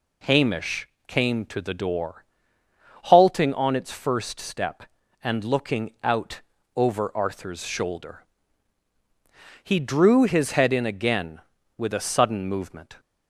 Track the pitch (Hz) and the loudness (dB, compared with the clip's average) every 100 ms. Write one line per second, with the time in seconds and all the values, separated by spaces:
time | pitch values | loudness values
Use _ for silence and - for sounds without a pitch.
0 | _ _ - 139 131 85 - - - _ | _ _ 2 4 4 0 -6 -10 -10 _
1 | - - 123 117 104 101 98 90 95 87 | -4 -2 0 -2 -4 -8 -8 -6 -4 -4
2 | 82 - _ _ _ _ _ _ _ - | -6 -12 _ _ _ _ _ _ _ -20
3 | - 175 185 - 143 127 135 131 - - | 6 8 8 4 -2 0 -2 -2 -6 -8
4 | 143 123 - - - - 92 - - _ | -2 -2 -4 -12 -12 -6 -6 -6 -20 _
5 | _ _ 123 113 104 135 - 120 110 _ | _ _ -4 -4 -2 -2 -2 -6 -6 _
6 | 120 117 - - _ _ _ - 123 104 | -2 -2 -4 -16 _ _ _ -2 0 0
7 | 104 107 98 - 95 85 - - 90 85 | -4 -2 -4 -6 -14 -12 -10 -6 -6 -6
8 | 76 - _ _ _ _ _ _ _ _ | -14 -20 _ _ _ _ _ _ _ _
9 | _ _ _ _ - - - 190 127 139 | _ _ _ _ -20 -20 -2 -2 0 4
10 | 185 254 233 160 139 - 131 127 117 98 | 6 6 4 2 2 2 2 2 -2 -2
11 | 117 110 82 80 _ _ _ - 113 104 | -2 0 -4 -12 _ _ _ -8 -4 -4
12 | - - 117 107 95 98 90 82 78 - | -2 2 2 2 -4 -4 -6 -12 -20 -20
13 | _ _ | _ _